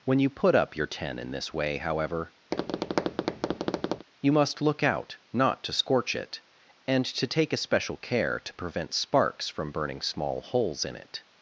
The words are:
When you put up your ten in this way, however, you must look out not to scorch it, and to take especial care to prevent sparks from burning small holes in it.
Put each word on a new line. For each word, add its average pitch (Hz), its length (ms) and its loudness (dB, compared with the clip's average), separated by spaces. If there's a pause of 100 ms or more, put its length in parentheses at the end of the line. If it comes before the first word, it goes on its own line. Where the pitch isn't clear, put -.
When 131 140 4
you 135 140 4
put 185 240 4
up 82 200 4
your 76 120 0
ten 67 320 -6
in 62 100 -8
this 67 240 -6
way, 76 240 0
however, 80 560 -2 (1900)
you 139 120 6
must 147 280 4
look 147 220 2
out 110 340 0 (160)
not 123 300 2
to - 100 -6
scorch - 400 2
it, - 280 -8 (480)
and 131 160 4
to - 220 -2
take 151 260 2
especial - 440 0
care 76 440 0
to - 140 -12
prevent 85 380 -6
sparks - 560 2
from 78 220 -6
burning 71 300 -4
small 67 400 -4
holes 95 440 -2
in 64 120 -8
it. - 260 -14 (180)